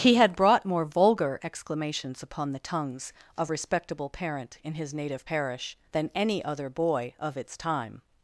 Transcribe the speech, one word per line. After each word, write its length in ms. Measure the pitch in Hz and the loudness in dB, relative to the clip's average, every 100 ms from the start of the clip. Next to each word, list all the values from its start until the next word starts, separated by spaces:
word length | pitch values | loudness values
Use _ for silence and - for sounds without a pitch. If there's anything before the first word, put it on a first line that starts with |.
He 140 | 254 | 8
had 200 | 240 214 | 8 6
brought 300 | 180 190 240 | 6 4 6
more 200 | 196 175 | 2 -2
vulgar 540 | 156 170 202 226 147 131 | 0 6 6 6 0 -2
exclamations 800 | 165 - - 156 151 151 135 131 | -10 -12 -6 -4 -4 -6 -8 -12
upon 300 | - - 143 | -12 -8 -6
the 60 | 135 | -6
tongues 540 | - 156 143 127 - - - - | -4 -4 -4 -8 -14 -16 -16 -6
of 160 | 160 | -4
respectable 600 | 156 - 175 - 160 139 | -4 -2 -4 -2 -8 -8
parent 500 | - 175 147 117 - | -6 -6 -6 -10 -14
in 120 | 151 | -10
his 200 | 156 147 | -8 -8
native 320 | 151 147 131 | -6 -6 -8
parish 540 | - 160 135 127 - - _ | -4 -2 -2 -4 -10 -14 _
than 180 | 160 156 | -2 -2
any 300 | 190 214 190 | -2 0 0
other 260 | - 143 135 | -4 -6 -6
boy 440 | 131 165 143 120 - | 0 0 2 -2 -6
of 200 | 151 135 | -6 -6
its 180 | 120 | -10
time. 460 | - 165 151 110 107 _ _ | -8 -4 -2 -4 -12 _ _